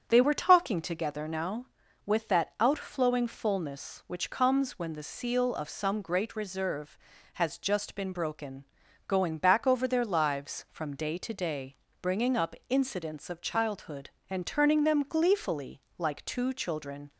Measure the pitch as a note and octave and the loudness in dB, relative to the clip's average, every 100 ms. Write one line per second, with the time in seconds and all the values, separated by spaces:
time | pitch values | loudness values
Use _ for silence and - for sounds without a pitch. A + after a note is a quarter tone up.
0 | _ A#3+ C4 D4 - F4+ F4 F3 D#3+ E3 | _ 4 6 2 8 6 8 -2 -2 -4
1 | D#3 D3+ D#3 D#3+ E3+ A3+ B3 _ _ _ | -4 -2 -4 -2 -2 -6 -10 _ _ _
2 | - A3 - F3 - - A#3+ D4+ - - | 0 0 2 2 2 2 2 2 -4 2
3 | B3 B3 A#3+ - A3 G3 D#3 C#3 - - | 2 4 -2 -2 0 0 -2 -6 -12 -16
4 | - F3+ - - B3+ C4+ C4 - E3 D#3 | -10 -8 -6 0 2 4 0 -4 -6 -6
5 | D3+ - A#3+ B3 B3 - D3 - G3 G#3+ | -10 -8 -2 0 0 -2 -6 -4 -2 -2
6 | F#3 F3+ A3 A3 G3+ F#3+ F#3+ D3+ D3 - | 0 -2 -2 -6 -6 -4 -2 -4 -8 -18
7 | - - - - E3 - - G3+ - - | -20 -20 -20 -2 -2 -2 -2 -2 -2 -6
8 | F#3+ F3+ D#3+ D3+ C#3 C3+ - _ _ _ | -6 -4 -4 -4 -10 -12 -16 _ _ _
9 | - G3 F3 D#3+ F3+ G#3+ C4 B3+ B3 B3+ | 0 2 2 2 4 4 4 2 2 0
10 | A3 F3 D3+ C#3+ C#3+ - - - D3+ C#3 | 2 2 2 -2 -6 -14 -14 -8 -8 -4
11 | D3+ F3 - G3 E3+ C#3+ C3 _ _ _ | -4 -4 -6 -4 -4 -4 -8 _ _ _
12 | F3+ F#3+ B3 B3 E3 - _ C#4 C4 F#3 | -2 0 2 2 0 -4 _ 0 0 -4
13 | D#3+ D#3 - E3+ - A3+ A3+ G3+ - C#3+ | -6 -8 -10 -8 -4 -2 -2 -4 -8 -10
14 | C#3+ _ _ F#3+ F3 - D4 D4+ D4+ D4+ | -12 _ _ -6 -2 2 4 6 4 2
15 | C#4 D#4+ E4+ G4 - D3+ B2+ C3+ _ - | 2 2 4 2 0 -4 -6 -12 _ -4
16 | E3 D3 - - B3 C4 - D#3 D3 C#3 | -2 -2 -6 -2 -2 -2 -4 -4 -6 -10
17 | C#3+ | -12